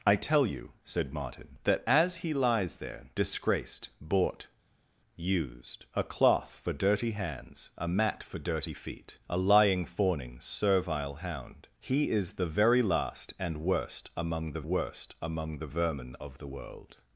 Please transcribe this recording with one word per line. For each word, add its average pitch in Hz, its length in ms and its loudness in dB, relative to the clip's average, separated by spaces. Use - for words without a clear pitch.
'I 104 120 6
tell 147 280 2
you,' 64 260 -4
said 71 300 -2
Martin, 67 500 -6
'that 101 220 4
as 160 320 4
he 160 160 -4
lies 117 440 2
there, 58 360 -10
disgraced, - 760 0
bought, 90 460 2
used; 82 720 -2
a 101 80 0
cloth - 580 2
for 85 120 -2
dirty 104 380 2
hands, 76 680 -8
a 85 100 -4
mat 98 360 0
for - 160 -8
dirty 78 340 -2
feet, - 460 -10
a 90 80 0
lying, 95 480 6
fawning, 71 540 0
servile 80 760 0
hound, 71 520 -8
he 143 320 0
is 101 240 2
the 90 120 -2
very 110 360 4
last 80 560 -2
and 82 240 -4
worst 82 540 -2
among 82 360 -2
the 78 140 -4
worst 80 560 -4
among 78 360 -4
the 73 100 -6
vermin 71 520 -2
of 71 200 -10
the 73 80 -8
world. 55 500 -12